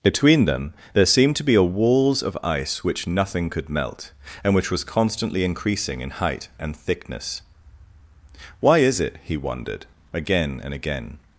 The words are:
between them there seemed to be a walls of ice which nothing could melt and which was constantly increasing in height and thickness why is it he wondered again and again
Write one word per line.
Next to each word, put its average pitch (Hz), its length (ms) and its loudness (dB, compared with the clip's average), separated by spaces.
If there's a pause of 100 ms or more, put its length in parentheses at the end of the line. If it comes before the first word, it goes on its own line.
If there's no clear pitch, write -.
between 139 420 4
them 71 280 -2 (200)
there 98 120 6
seemed 139 300 4
to - 80 -6
be 139 100 4
a 101 80 6
walls 123 600 2
of 87 200 -6
ice 73 420 -4
which 85 220 -2
nothing 87 440 0
could 71 200 -6
melt 69 420 -6 (320)
and 101 120 4
which 92 160 2
was 90 120 -2
constantly 110 600 -2
increasing 90 580 -2
in 67 80 -8
height - 380 -4 (100)
and 78 180 -8
thickness - 680 -8 (1160)
why 156 200 6
is 127 200 4
it 73 220 -2
he 78 160 -4
wondered 62 480 -8 (260)
again 78 520 -2
and 71 100 -8
again 69 460 -6 (180)